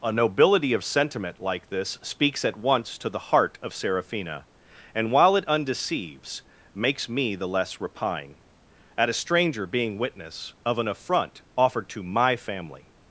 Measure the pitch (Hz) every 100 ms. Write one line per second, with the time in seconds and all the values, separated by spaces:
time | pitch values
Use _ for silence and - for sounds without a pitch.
0 | 117 110 117 98 170 196 143 110 - 143
1 | 147 123 90 - 95 92 - 95 95 -
2 | - - 143 139 120 101 120 131 113 -
3 | 113 95 - 147 90 - 98 - 107 92
4 | - 110 85 76 - _ - - - 110
5 | 113 131 180 196 156 151 139 127 - 156
6 | 85 67 - - - - - 98 120 143
7 | - 123 123 95 90 95 90 - 95 -
8 | 107 82 71 71 - - - - - -
9 | 120 113 - 170 175 117 92 123 113 101
10 | 123 98 80 - - - 120 117 110 98
11 | - 180 95 - - - 127 120 - 110
12 | 90 107 127 123 - 95 82 65 - -
13 | -